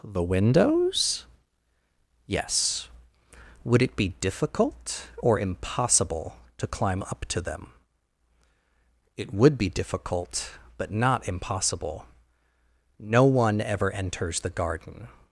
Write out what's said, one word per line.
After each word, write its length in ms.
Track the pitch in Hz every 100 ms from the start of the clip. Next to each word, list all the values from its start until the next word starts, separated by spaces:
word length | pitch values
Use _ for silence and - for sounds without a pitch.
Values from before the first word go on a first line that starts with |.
"The 200 | 110 95
windows?" 1000 | 87 92 107 139 262 330 359 381 - - - _ _ _ _ _ _ _ _ _ -
"Yes. 600 | 170 - - - - - - - _ _ - - -
Would 180 | 120 120
it 140 | 127
be 140 | - 98 -
difficult, 880 | 95 - 151 - 262 - - - - -
or 180 | 120 101
impossible 960 | 98 90 - - 123 - 92 82 - - - -
to 100 | -
climb 360 | - 101 92
up 220 | - - -
to 120 | -
them?" 320 | 80 82 - - _ _ _ _ _ _ _ _ _ _ _ _ _ -
"It 160 | 95
would 240 | 98 139 135
be 120 | 95
difficult, 840 | - - 92 - 90 87 - - - - -
but 140 | 95
not 360 | 104 127 123 -
impossible. 800 | 90 - 95 - - 80 82 - - _ _ _ _ _ _ _ _
No 240 | 107 117
one 380 | 135 131 110 104
ever 320 | 110 98 98
enters 500 | 101 92 - 87 -
the 100 | 92
garden. 580 | - 85 82 - 85 117 - _